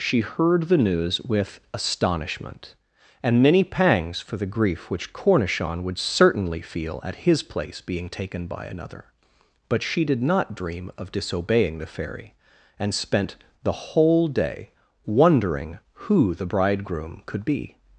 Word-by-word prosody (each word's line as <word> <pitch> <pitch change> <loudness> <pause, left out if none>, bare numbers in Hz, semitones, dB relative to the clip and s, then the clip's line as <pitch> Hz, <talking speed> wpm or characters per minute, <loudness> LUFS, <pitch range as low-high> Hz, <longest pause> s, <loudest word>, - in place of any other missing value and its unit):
She 120 - +2
heard 165 +10 +2
the 175 +1 +4
news 90 -6 +1
with 105 -3 -2 0.2
astonishment, - - -3 0.5
and 120 +1 +4
many 170 +7 +7
pangs 90 - +2
for 110 - -8
the 100 -2 -4
grief 105 -4 -1
which - - -6
Cornichon 85 +2 +1
would 90 0 -5
certainly 100 - +3
feel 80 -1 -7
at 95 - -3
his 165 -5 +4
place - - -8
being 90 -1 -6
taken 95 -2 -7
by - - -9
another; - - -12 0.6
but - - +1
she 165 - 0
did 140 -6 0
not 180 - +1
dream 90 +1 -8
of 100 -3 -11
disobeying 90 -2 0
the 80 - -8
fairy, - - -10 0.5
and 105 0 -1
spent - - -1 0.3
the - - -4
whole 165 +1 +5
day 140 - -3 0.3
wondering 105 - +3 0.2
who 175 - +2
the 90 +2 -6
bridegroom 95 -3 -2
could 105 -1 -7
be. 145 -2 -3
100 Hz, 145 wpm, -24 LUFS, 90-140 Hz, 0.6 s, many